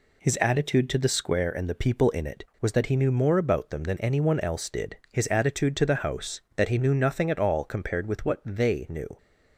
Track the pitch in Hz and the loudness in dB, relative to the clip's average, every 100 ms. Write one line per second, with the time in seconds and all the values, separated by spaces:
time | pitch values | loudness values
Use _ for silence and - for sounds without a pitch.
0 | _ _ 143 120 113 127 147 131 131 131 | _ _ -2 2 2 2 2 2 2 0
1 | 131 - - 87 87 82 90 87 127 120 | 0 -2 0 0 0 -2 -4 0 -2 2
2 | 131 82 73 - - _ 113 120 120 131 | 2 2 -6 -10 -18 _ 0 0 0 0
3 | 135 123 135 180 156 82 - 76 80 95 | 2 2 2 2 2 0 -2 -6 -4 -2
4 | 117 139 156 143 87 82 - 58 50 - | 0 2 2 0 -2 -4 -6 -6 -8 -10
5 | _ - - 107 135 - 143 139 147 139 | _ -4 0 2 2 0 -2 2 0 0
6 | 78 67 - - _ - 101 120 131 139 | -2 -6 -8 -12 _ -2 0 2 2 2
7 | 131 - 165 156 101 78 71 104 - 87 | 0 0 -2 2 2 0 -2 -6 -4 -4
8 | 104 107 147 175 127 98 120 78 - 82 | -2 -2 -2 -4 -6 0 0 0 -4 -8
9 | - - _ _ _ | -8 -12 _ _ _